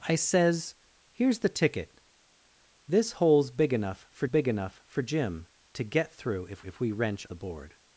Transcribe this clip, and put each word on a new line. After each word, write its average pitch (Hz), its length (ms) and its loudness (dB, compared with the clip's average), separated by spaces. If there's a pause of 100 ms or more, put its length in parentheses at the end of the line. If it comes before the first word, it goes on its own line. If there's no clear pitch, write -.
I 165 80 2
says: 170 580 2 (380)
"Here's 247 280 0
the - 100 0
ticket. - 520 -2 (880)
This 220 240 2
hole's 147 400 4
big 131 200 0
enough 104 380 -4
for - 160 -4
big 135 200 0
enough 104 380 -4
for - 160 -4
Jim 117 480 -4 (240)
to 120 140 -6
get 151 280 -2
through 92 340 -6
if 95 180 -14
if 92 200 -10
we 110 100 0
wrench 104 380 -4
the 90 80 -12
board." 80 400 -12 (200)